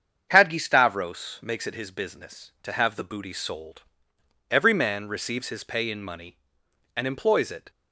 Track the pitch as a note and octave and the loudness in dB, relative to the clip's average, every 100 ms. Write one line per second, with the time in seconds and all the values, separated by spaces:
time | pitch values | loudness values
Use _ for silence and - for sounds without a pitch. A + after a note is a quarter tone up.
0 | _ _ _ F#3+ F#3+ D#3+ - C3+ B2 G2 | _ _ _ 6 8 0 4 6 6 2
1 | F2 E2+ - - A2+ A2+ G#2+ G#2 G2 F#2+ | -4 -6 -12 -10 -6 -4 -6 -8 -10 -6
2 | F#2 D2 E2 - - _ - A2+ A#2 G#2+ | -8 -8 -18 -18 -20 _ -8 0 0 0
3 | - G#2 G2 F2+ - D#2+ D#2+ - _ _ | -10 -8 -8 -8 -8 -8 -10 -18 _ _
4 | _ _ _ _ _ B2+ G3+ G3+ A#2 G2+ | _ _ _ _ _ 4 4 4 0 -2
5 | G#2 G#2 - B2 - A2 - A#2 A#2 G#2+ | -6 -8 -4 -6 -6 -10 -6 -4 -4 -6
6 | G2 E2+ F2 _ _ _ _ _ _ - | -10 -12 -14 _ _ _ _ _ _ -4
7 | C3 C3+ A3 G3 - E2 - _ _ | -4 0 2 2 0 -6 -16 _ _